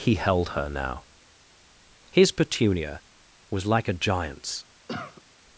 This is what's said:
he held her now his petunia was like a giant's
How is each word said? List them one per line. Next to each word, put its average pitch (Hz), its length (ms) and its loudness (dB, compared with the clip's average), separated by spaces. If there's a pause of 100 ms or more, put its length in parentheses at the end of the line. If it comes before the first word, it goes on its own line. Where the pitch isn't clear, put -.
he 117 120 4
held 90 420 0
her 71 100 -4
now 69 360 -6 (1040)
his 185 220 6
petunia 87 680 0 (500)
was 95 160 -4
like 110 200 2
a 101 60 -2
giant's 85 720 -4 (920)